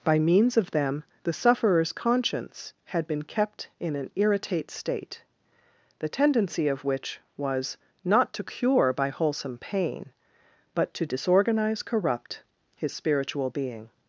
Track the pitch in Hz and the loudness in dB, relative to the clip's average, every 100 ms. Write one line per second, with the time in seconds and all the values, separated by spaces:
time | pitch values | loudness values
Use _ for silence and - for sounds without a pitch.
0 | - 156 156 180 240 240 180 151 143 147 | 4 4 6 6 6 2 0 0 0 -2
1 | - _ - 160 240 247 220 170 160 - | -8 _ -6 2 2 4 4 4 2 -2
2 | 233 247 240 127 123 - - _ - 175 | 0 0 0 -4 -6 -14 -18 _ -4 -4
3 | 156 147 151 - 214 - - _ 170 143 | -2 -6 -4 -2 -2 -4 -18 _ -4 -4
4 | 135 - 208 202 - 170 - - - 131 | -4 0 2 0 0 -4 -4 -8 -4 -4
5 | - - _ _ _ _ _ _ _ _ | -6 -18 _ _ _ _ _ _ _ _
6 | 156 - 294 262 196 - 147 139 139 135 | -6 2 2 2 0 0 0 0 0 -2
7 | - - _ - 143 131 131 - _ _ | -4 -14 _ -6 -2 -2 -4 -12 _ _
8 | 175 214 254 - - - 247 269 135 127 | 2 2 2 -4 -10 -2 2 4 4 2
9 | 139 - 156 143 139 120 - 196 165 123 | -2 0 0 0 -8 -10 -4 -2 -2 -4
10 | 135 _ _ _ _ _ _ - - - | -12 _ _ _ _ _ _ -2 -2 -2
11 | 160 127 - 185 202 220 214 214 - 226 | -4 -2 4 4 4 0 0 -4 -2 -2
12 | 170 123 _ - _ _ _ _ 147 - | 0 -2 _ -16 _ _ _ _ -6 -4
13 | 160 143 135 147 131 143 131 113 113 _ | 0 0 -2 -4 -4 -2 -4 -6 -14 _